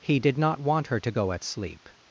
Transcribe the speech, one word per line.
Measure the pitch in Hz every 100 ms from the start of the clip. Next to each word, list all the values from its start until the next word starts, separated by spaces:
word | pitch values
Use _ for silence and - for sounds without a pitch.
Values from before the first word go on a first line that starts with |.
He | - 143
did | 139
not | 135 156 151
want | 143 156 147
her | 117
to | 123
go | 110 98
at | 90
sleep. | - - 92 80 - - -